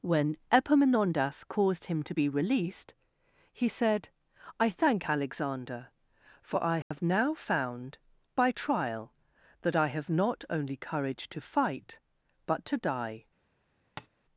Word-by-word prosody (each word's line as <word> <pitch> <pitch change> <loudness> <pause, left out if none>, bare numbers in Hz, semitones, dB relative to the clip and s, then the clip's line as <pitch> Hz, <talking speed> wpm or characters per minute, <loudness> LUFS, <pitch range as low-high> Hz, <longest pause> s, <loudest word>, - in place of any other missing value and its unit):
When 155 -3 +2 0.2
Epaminondas 230 - +4
caused 190 -5 +1
him 165 -3 -2
to 175 - -7
be 150 -4 +2
released, 170 - 0 0.6
he 245 - 0
said: 220 -2 +2 0.5
I 225 -1 +4
thank 220 - +2
Alexander, 135 -4 -3 0.5
for - - -2
I 165 0 +2
have 155 -1 -8
now 200 - +3
found 130 - -3 0.4
by 250 -1 +4
trial 115 - -2 0.5
that 170 -1 +1
I 155 -1 +5
have 150 +1 -6
not 190 +9 +1
only 140 -4 -3
courage 135 -3 -4
to 160 -4 -9
fight, 455 - -2 0.5
but - - -1
to 285 - 0
die. 115 - -4
165 Hz, 125 wpm, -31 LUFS, 140-225 Hz, 0.6 s, I